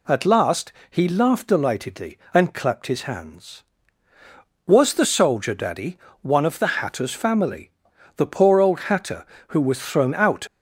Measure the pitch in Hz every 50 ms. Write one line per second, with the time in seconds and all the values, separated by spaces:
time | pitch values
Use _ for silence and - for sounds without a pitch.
0 | _ - 147 127 - 180 220 226 160 123 170 - - - _ - - _ - -
1 | 180 175 175 196 240 254 254 233 - - 202 160 139 127 110 101 - 95 92 -
2 | 95 80 - _ _ - - 175 185 - - - - 131 107 - - - 131 -
3 | - - 117 87 82 78 78 85 - - - - _ _ _ _ _ _ _ _
4 | _ _ _ _ - - - - _ _ _ _ _ - 185 247 294 - - -
5 | 285 - - - 190 147 123 104 - - 101 - - 92 85 90 104 175 180 _
6 | - - - _ - 123 143 143 147 165 - - 214 180 - - - 95 - -
7 | 135 127 - - - 226 226 214 185 131 - - - _ _ _ _ _ _ _
8 | - - _ - 147 - - - 190 196 190 190 196 190 180 - - - 208 185
9 | - - - 82 - _ - - - _ - 160 139 131 131 - - - - 151
10 | 131 127 156 185 214 202 - - - - _ _